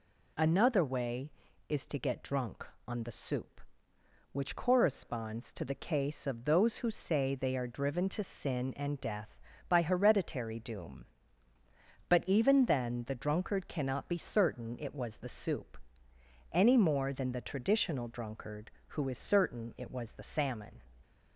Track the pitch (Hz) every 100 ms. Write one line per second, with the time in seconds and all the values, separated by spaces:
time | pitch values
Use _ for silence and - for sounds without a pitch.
0 | _ _ _ - 156 175 240 226 139 127
1 | 120 123 143 - _ _ _ 147 - 135
2 | 135 156 - 139 117 - - - - 120
3 | 113 - - 135 - - - - _ _
4 | _ _ _ 143 139 - - 254 175 -
5 | - 117 156 226 - - 135 139 - 151
6 | 139 - 143 117 131 165 226 - 233 -
7 | - 151 135 135 131 127 123 131 143 160
8 | 190 - 196 - 151 123 131 - 143 147
9 | 117 104 104 - - - - 175 160 180
10 | 202 208 - 131 113 113 113 107 82 65
11 | - _ _ _ _ _ _ _ - -
12 | - 180 - 202 233 277 240 139 120 120
13 | 120 127 147 160 180 196 - - 135 135
14 | - 175 - 214 170 120 113 120 151 143
15 | 120 - 120 - - 127 - - - -
16 | - - - - - 175 214 262 180 139
17 | 135 139 127 123 - 139 127 220 - 139
18 | 120 120 110 110 107 107 107 - - -
19 | 135 127 - 202 185 120 113 - 127 127
20 | 120 - - - 143 113 104 - - -
21 | - _ _